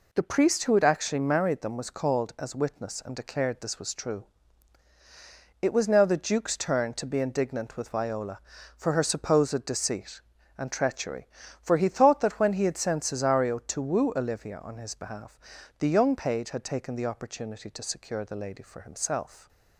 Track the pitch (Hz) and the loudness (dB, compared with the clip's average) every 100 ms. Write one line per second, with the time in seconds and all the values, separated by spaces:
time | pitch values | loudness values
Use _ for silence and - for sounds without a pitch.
0 | _ - - - 311 - - 214 151 151 | _ -4 0 4 4 4 4 6 6 4
1 | - 143 139 151 185 143 107 120 120 - | -2 -2 2 2 2 -2 -4 -6 -10 -4
2 | 151 127 113 - 143 131 143 _ 104 - | 0 0 -2 -8 -10 -2 -2 _ -10 -10
3 | - 127 - 143 131 117 113 - - - | -10 -10 -6 -2 -2 -2 -8 -8 -8 -8
4 | 123 104 - _ _ _ _ _ _ _ | -6 -8 -10 _ _ _ _ _ _ _
5 | - - - - _ _ 190 233 214 208 | -20 -20 -20 -20 _ _ 0 2 4 6
6 | 196 175 - 220 - - - 131 117 - | 6 4 2 -2 0 -6 0 0 0 -4
7 | 135 139 131 127 131 123 113 - 117 110 | -4 -2 0 0 -2 -2 -6 -10 -6 -4
8 | 113 110 104 98 - - - _ 170 156 | -2 -4 -6 -10 -16 -20 -20 _ 0 2
9 | 147 - - 151 147 135 - 123 - 107 | 0 -2 4 4 4 0 -4 -4 -2 -4
10 | - - _ _ _ - 131 - 135 - | -8 -20 _ _ _ -12 -10 -2 -2 -2
11 | - 65 - - - - - 160 185 - | -8 -10 -12 -20 -20 -14 2 4 4 6
12 | 269 285 220 - 208 196 190 165 185 156 | 6 6 0 2 0 2 0 0 -2 -2
13 | - 135 135 135 123 120 - - 135 185 | -2 0 4 4 2 -2 -4 -6 0 2
14 | 269 139 120 113 107 98 - 113 113 - | 2 0 -4 -6 -8 -12 -12 -12 -12 -12
15 | - 104 - _ - - - _ 147 180 | -10 -12 -14 _ -20 -20 -20 _ 2 4
16 | 262 262 139 117 120 123 - 131 - 120 | 4 2 0 -2 -2 -8 -6 -6 -4 -4
17 | 120 113 123 - 113 107 104 - - - | -4 -6 -12 -10 -10 -10 -14 -12 -10 -10
18 | - 110 104 104 101 98 - - - - | -6 -6 -6 -8 -8 -10 -16 -18 -16 -8
19 | - 139 - - - _ _ | -4 -4 -6 -18 -20 _ _